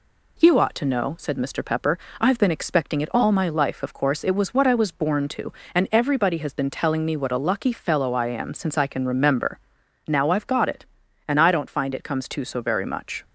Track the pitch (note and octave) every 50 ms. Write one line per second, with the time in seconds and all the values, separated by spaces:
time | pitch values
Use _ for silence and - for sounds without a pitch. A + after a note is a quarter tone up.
0 | _ _ _ _ _ _ _ - - F4 D#4+ G#3+ C#3+ - - - D3+ C#3 C3 A#2+
1 | A#2 C3 E3 - - - D3 C3+ B2 - - - - - A#2 A#2+ - C#3 E3+ -
2 | - - - - - B3+ C4 - G#3 F3+ D#3+ - - - - E3+ D3+ _ - C#3+
3 | C#3+ - - B3 A#3+ G#3+ G3+ F#3+ F#3+ F3 D3+ E3 D3 - - - - - - -
4 | - C#3 D3 - - - F#3 G3 G3 - - B3+ C#4 C4 B3 A3+ A3 F3 - _
5 | D#3 D3+ D3+ D3 C#3+ C#3+ - - - - - - - - - F3 F#3+ - - A3+
6 | A#3+ C4+ C#4+ A#3+ G#3 F#3 F3 D#3 D3+ D3 - - C#3 C#3 - - - D#3+ D#3+ D#3+
7 | D#3+ D#3+ D#3+ D3 C#3 B2+ B2 B2+ C#3 E3 G3+ - - C4 A3+ - _ - D#3+ C#3+
8 | C3+ B2+ B2 B2 A#2+ A#2+ B2 A2+ - - - - - D#3+ - D#3 C#3+ C3+ - C3
9 | C3 B2+ B2+ B2+ C#3 D3 C#3 A#2+ - - - - _ _ _ _ _ _ _ _
10 | _ - D3+ C#3 C#3 D3+ F3+ G#3+ - - B3+ B3+ F#3 - - - - _ _ _
11 | _ _ _ _ _ - D3 D3 D#3+ F3+ F3+ D3+ C3+ - - D3 C3+ C#3 C3 B2
12 | _ - C#3+ C3 B2+ - - D#3 B2+ - - B2+ A2+ B2 A2 G2 G2 B2 - E2
13 | - - - - - _